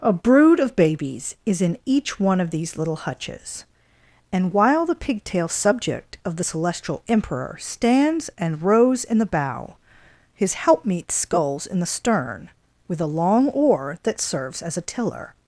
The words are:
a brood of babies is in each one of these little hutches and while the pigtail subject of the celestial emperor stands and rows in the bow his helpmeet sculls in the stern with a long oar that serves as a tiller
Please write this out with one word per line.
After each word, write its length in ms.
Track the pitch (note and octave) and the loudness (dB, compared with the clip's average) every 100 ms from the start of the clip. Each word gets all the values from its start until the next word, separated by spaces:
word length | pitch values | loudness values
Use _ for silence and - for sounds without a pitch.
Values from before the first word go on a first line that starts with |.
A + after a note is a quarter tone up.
a 80 | B3 | 0
brood 480 | F3 A#3 C4+ D#4 E4+ | 2 6 8 8 6
of 160 | C4 | 2
babies 600 | - D#3+ D#3 C#3 C3+ - - | 2 2 2 -6 -8 -12 -6
is 160 | - F3+ | -4 0
in 160 | F3+ E3+ | 0 -2
each 340 | - C#4 - - | 0 0 0 -2
one 220 | G3 F#3 | 0 2
of 80 | E3+ | 0
these 260 | D#3+ E3 | -4 -6
little 200 | - D#3+ | -4 -4
hutches 680 | D#3 - C3 - - - - - _ _ _ _ _ _ | -4 -8 -10 -12 -14 -14 -16 -18 _ _ _ _ _ _
and 180 | F#3 F#3 | -2 0
while 360 | G3+ A3 D#4 E4 | 4 4 4 0
the 80 | |
pigtail 520 | E4 - G#3+ - F3+ E3 | -2 -2 -4 -4 -4 -2
subject 720 | - - B3 - C3 - - | 0 0 0 -4 -6 -10 -10
of 120 | F#3 E3 | -8 -6
the 60 | |
celestial 640 | E3+ - F3 E3 - D3 - | -6 -2 -4 -4 -8 -8 0
emperor 480 | A3 - C3 C3 - | 0 0 -6 -8 -10
stands 720 | - - A#3 C4 D4+ E4 - - | -14 -2 2 4 4 0 -6 -6
and 240 | E3 D#3 | -4 -2
rows 400 | F3+ A3+ B3 B3+ | 2 6 6 2
in 160 | - A3+ | 0 0
the 80 | G#3+ | 2
bow 480 | E3 C#3 B2 A#2+ - _ - - _ _ | 0 -2 -6 -12 -18 _ -20 -20 _ _
his 200 | _ F#3+ | _ -4
helpmeet 580 | - - E4 A3 F3 - | 0 4 4 2 -4 -4
sculls 560 | - - E3+ C#3+ C#3+ - | -6 -2 -2 0 -4 -4
in 140 | F#3 | -4
the 40 | |
stern 640 | E3+ - A#3+ G#3 B2 G2 F3 _ _ _ - | -4 -4 0 0 -2 -10 -16 _ _ _ -10
with 140 | D#3+ | -4
a 60 | D#3 | -2
long 420 | D#3+ E3+ A3 C#4 | 0 2 4 2
oar 500 | C4+ D4 D#3+ C#3 D#3+ | 2 2 2 -2 -4
that 180 | - G#3+ | -4 -4
serves 420 | - D3+ C3 - | -6 -4 -6 -8
as 140 | E3 E3+ | -8 -8
a 40 | |
tiller 540 | - - A3 - - _ | -8 -6 -6 -6 -16 _